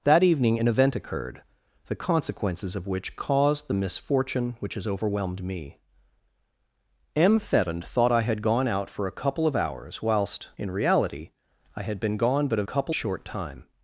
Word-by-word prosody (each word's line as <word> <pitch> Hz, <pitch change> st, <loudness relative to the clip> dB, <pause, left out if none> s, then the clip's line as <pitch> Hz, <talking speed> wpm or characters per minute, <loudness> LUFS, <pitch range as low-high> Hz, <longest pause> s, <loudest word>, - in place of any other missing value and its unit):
That 155 Hz, +5 st, +7 dB
evening 130 Hz, -11 st, +4 dB
an 115 Hz, +1 st, +3 dB
event 130 Hz, +4 st, +4 dB
occurred, -, -, -6 dB, 0.4 s
the -, -, -3 dB
consequences 100 Hz, -, -1 dB
of 90 Hz, -, -6 dB
which 95 Hz, -1 st, -4 dB
caused 145 Hz, +1 st, +2 dB
the -, -, -3 dB
misfortune 120 Hz, +6 st, 0 dB
which 100 Hz, -, -5 dB
has 105 Hz, -1 st, -6 dB
overwhelmed 100 Hz, -2 st, -2 dB
me. 90 Hz, -6 st, -7 dB, 1.4 s
M. 195 Hz, +8 st, +6 dB
Ferrand 85 Hz, -, 0 dB
thought 120 Hz, 0 st, +3 dB
I 115 Hz, -, +5 dB
had 110 Hz, -2 st, -1 dB
gone 115 Hz, +4 st, +2 dB
out 100 Hz, -2 st, -1 dB
for 100 Hz, -, -4 dB
a -, -, -3 dB
couple 140 Hz, +3 st, -1 dB
of 155 Hz, -4 st, +2 dB
hours, -, -, -4 dB
whilst, 110 Hz, -3 st, 0 dB
in 100 Hz, -, -5 dB
reality, 80 Hz, -5 st, +1 dB, 0.4 s
I -, -, -6 dB
had 105 Hz, -2 st, -4 dB
been 105 Hz, +2 st, -1 dB
gone 135 Hz, +6 st, +2 dB
but 115 Hz, -5 st, +1 dB
a -, -, 0 dB
couple 140 Hz, +9 st, -1 dB
short 95 Hz, -, -2 dB
time. -, -, -8 dB
110 Hz, 175 wpm, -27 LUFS, 95-135 Hz, 1.4 s, That